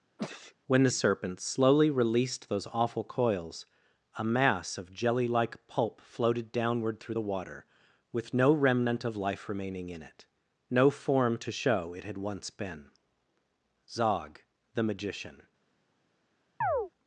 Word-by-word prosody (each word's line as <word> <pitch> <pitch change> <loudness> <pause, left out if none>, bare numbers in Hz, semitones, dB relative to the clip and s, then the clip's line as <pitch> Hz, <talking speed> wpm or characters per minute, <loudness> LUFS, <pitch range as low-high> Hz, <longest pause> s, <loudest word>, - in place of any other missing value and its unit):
When 130 0 +6
the 130 - +6
serpent 95 -6 +1
slowly 140 +4 +5
released 125 0 +1
those 100 -2 -3
awful 115 -1 -1
coils, 100 -12 -2 0.5
a - - -3
mass 115 -5 +2
of 95 -1 -11
jelly 120 +5 +1
like 115 -1 -1
pulp - - -2
floated 115 -1 -2
downward 115 -2 -1
through 115 - -7
the 115 - -1
water 95 -4 -6 0.5
with 115 0 -5
no 130 +4 +7
remnant 125 -4 +2
of 115 -3 -3
life 100 +1 -4
remaining 95 -3 -6
in 85 -3 -11
it, 75 - -21 0.4
no 125 +3 +6
form 130 -5 +1
to 120 - -7
show 90 -4 0
it 90 0 -12
had 100 -1 -9
once 100 -2 -6
been 80 -9 -10 1.0
Zog, - - -1 0.3
the 115 - +1
Magician. 100 -3 -6
115 Hz, 135 wpm, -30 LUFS, 100-125 Hz, 1.0 s, no